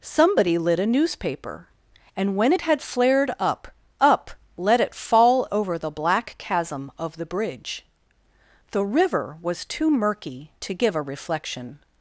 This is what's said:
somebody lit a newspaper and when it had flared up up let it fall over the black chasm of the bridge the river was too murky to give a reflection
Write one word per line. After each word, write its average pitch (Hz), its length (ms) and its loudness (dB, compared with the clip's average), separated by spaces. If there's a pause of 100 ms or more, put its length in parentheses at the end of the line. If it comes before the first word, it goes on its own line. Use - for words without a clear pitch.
somebody 269 560 4
lit 170 220 2
a 202 80 0
newspaper 226 800 -4 (500)
and 196 180 0
when 226 180 4
it 359 100 2
had 311 200 0
flared 262 560 2
up 170 300 -2 (320)
up 269 320 4 (240)
let 208 240 2
it - 160 -2
fall 240 560 4
over 190 260 -2
the 156 140 -6
black 165 460 0
chasm 156 600 -4
of 160 200 -8
the 165 80 -6
bridge 165 600 -8 (880)
the 202 120 0
river 202 560 0
was 170 240 -4
too - 240 -2
murky 208 640 -2 (100)
to 190 140 -8
give 208 200 0
a 156 60 0
reflection 139 760 -8 (220)